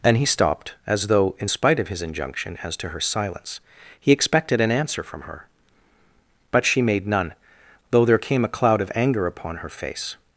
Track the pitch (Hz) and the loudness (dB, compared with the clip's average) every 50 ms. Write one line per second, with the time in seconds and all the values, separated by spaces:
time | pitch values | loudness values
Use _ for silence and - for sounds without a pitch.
0 | - 120 113 117 143 - - - 101 78 78 - - - - _ _ - 107 104 | 4 4 4 4 2 0 2 2 2 2 2 -4 -8 -18 -18 _ _ -2 -2 -2
1 | 95 104 110 101 98 95 - - 107 101 - - - 139 160 139 98 85 101 82 | 2 2 4 4 4 2 0 -4 -4 -4 -2 0 2 2 2 2 -2 -4 -6 -6
2 | 85 80 78 76 71 65 - - - 92 87 - - 85 - - - 87 80 78 | -6 -8 -6 -6 -8 -6 -6 -8 -10 -10 -10 -8 -8 -10 -8 -8 -10 -8 -6 -4
3 | - - - 110 104 98 85 - _ - - - _ _ _ - - - - _ | -4 -2 -2 -2 -2 -4 -6 -10 _ -14 -14 -14 _ _ _ -20 -20 -20 -20 _
4 | _ 143 143 - - - - 160 156 - 131 117 113 110 117 135 156 - - - | _ 4 4 4 4 0 0 0 2 0 0 2 2 2 2 0 -2 -4 -6 -8
5 | - - - 78 73 82 80 78 - _ _ _ _ _ _ _ _ _ _ _ | -10 -10 -14 -14 -14 -14 -16 -16 -18 _ _ _ _ _ _ _ _ _ _ _
6 | _ _ _ _ _ _ _ _ _ _ - 123 - - - 131 123 113 104 101 | _ _ _ _ _ _ _ _ _ _ 0 2 2 4 2 2 2 2 0 0
7 | 95 104 104 98 87 80 - _ _ _ _ _ _ - - _ _ _ 123 120 | 0 0 -2 0 -2 -4 -8 _ _ _ _ _ _ -20 -20 _ _ _ 4 4
8 | 117 117 113 110 - - 117 117 127 120 - - 127 113 110 101 98 95 - 113 | 6 6 4 2 2 0 0 0 0 0 0 2 4 4 4 2 0 -2 -2 0
9 | 123 139 131 107 90 87 - - - 85 82 80 - 73 - - - 67 - - | 0 2 2 0 -2 -2 -4 -6 -10 -10 -10 -10 -12 -14 -12 -10 -10 -10 -8 -10
10 | - - - _ _ _ _ | -10 -12 -12 _ _ _ _